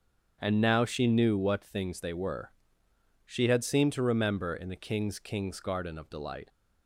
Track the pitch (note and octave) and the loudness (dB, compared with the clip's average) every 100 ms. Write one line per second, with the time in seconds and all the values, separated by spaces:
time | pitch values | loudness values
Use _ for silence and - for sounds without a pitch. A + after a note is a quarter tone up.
0 | _ _ _ _ G2+ G#2+ A2+ A2+ A#2+ - | _ _ _ _ 0 4 4 4 2 2
1 | A#2+ A2+ A#2 G2+ F#2+ G2+ - G2+ F#2 F2 | 4 6 4 4 2 -2 -4 -6 -6 -6
2 | F2 E2+ F#2+ C2+ - _ _ _ _ _ | -6 -4 -4 -6 -10 _ _ _ _ _
3 | _ _ _ - A#2+ B2 - C#3+ C#3+ C3+ | _ _ _ -2 2 2 2 2 2 2
4 | B2 A2+ G#2+ G2+ F2 E2+ F2+ F#2 - G#2+ | 0 2 2 0 -4 -6 -8 -10 -4 -2
5 | G#2 - - G#2+ G2 - G#2 F#2 F2 D#2+ | -2 -6 -6 -6 -4 -6 -6 -4 -6 -10
6 | D2+ D#2 C#2+ C2+ D2 _ _ _ | -10 -10 -8 -10 -14 _ _ _